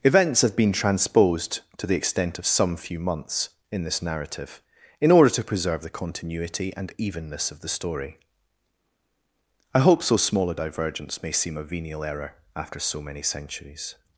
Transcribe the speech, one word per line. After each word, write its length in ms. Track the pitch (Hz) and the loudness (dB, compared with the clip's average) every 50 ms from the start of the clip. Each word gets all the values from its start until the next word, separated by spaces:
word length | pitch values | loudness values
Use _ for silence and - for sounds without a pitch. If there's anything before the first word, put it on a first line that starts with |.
| - | 6
Events 380 | 139 135 190 185 165 123 - | 6 6 6 4 4 2 2
have 140 | - 113 - | 2 2 4
been 160 | - 113 104 | 4 2 4
transposed 880 | 95 - - 101 98 95 - - - 117 104 90 85 82 - - - - _ _ _ | 2 2 0 0 2 2 -2 4 6 6 8 8 4 0 -4 -6 -8 -10 _ _ _
to 80 | - - | -10 -2
the 100 | 90 95 | -2 -2
extent 440 | 78 - - - - 90 87 82 - | 0 0 -2 -2 -2 -2 -2 -4 -4
of 80 | - | -2
some 280 | - - - 104 90 85 | -2 2 2 2 2 0
few 220 | 80 - - 87 | -6 -6 -10 -8
months 520 | 82 85 90 85 76 - - - - - - _ _ _ _ | -4 -4 -4 -4 -4 -6 -8 -6 -6 -6 -6 _ _ _ _
in 120 | 110 98 82 | -6 -6 -4
this 180 | 80 - - | -4 -4 -4
narrative 580 | 87 85 80 78 73 - - - 71 - - - _ _ _ _ - _ _ _ | -4 -4 -4 -4 -6 -8 -8 -10 -10 -12 -14 -20 _ _ _ _ -20 _ _ _
in 120 | 147 156 | 6 8
order 180 | 180 175 151 123 | 10 10 10 8
to 140 | - - 110 | 6 2 -2
preserve 400 | - 110 95 85 90 82 76 78 | -2 -4 -2 0 -2 -2 -4 -6
the 80 | 78 | -10
continuity 840 | - - 92 85 82 - - 82 82 82 85 85 - - 95 95 - | -10 -8 -8 -8 -8 -8 -8 -6 -6 -6 -6 -6 -6 -6 -6 -6 -6
and 160 | 98 98 87 - | -8 -10 -10 -6
evenness 540 | - 110 101 87 85 80 76 76 73 - - | -6 -6 -6 -6 -8 -8 -8 -8 -6 -6 -6
of 100 | 78 73 | -6 -8
the 80 | - 78 | -8 -8
story. 480 | - - - 87 80 71 69 71 - _ _ _ _ _ _ _ _ _ _ _ _ _ _ _ _ _ _ _ _ _ _ _ _ _ _ _ _ _ _ _ - | -6 -4 -4 -4 -4 -4 -6 -8 -12 _ _ _ _ _ _ _ _ _ _ _ _ _ _ _ _ _ _ _ _ _ _ _ _ _ _ _ _ _ _ _ 2
I 40 | 131 | 4
hope 220 | 131 185 175 165 | 6 6 6 6
so 160 | - - 117 | 4 2 2
small 320 | 101 - - 107 101 92 87 | 2 2 2 0 0 0 0
a 60 | 82 | -2
divergence 680 | 78 80 80 - - 80 80 78 - 78 71 - - | -4 -6 -6 -4 -4 -4 -4 -4 -6 -10 -10 -10 -10
may 120 | - 82 78 | -8 -4 -4
seem 240 | - - 87 78 | -4 -4 -4 -6
a 60 | 78 76 | -8 -8
venial 420 | 73 87 85 82 80 78 78 76 | -6 -8 -8 -6 -8 -8 -6 -6
error 300 | 76 73 73 71 71 - _ _ _ _ | -6 -6 -6 -8 -10 -14 _ _ _ _
after 240 | 80 78 - - 73 | -10 -10 -10 -8 -6
so 220 | - - - 78 | -6 -6 -6 -6
many 200 | 73 73 71 73 | -10 -10 -12 -6
centuries. 760 | 73 - - 73 73 71 - - 73 71 73 76 - - - _ _ _ _ | -6 -6 -6 -6 -10 -12 -14 -14 -14 -16 -14 -14 -14 -14 -14 _ _ _ _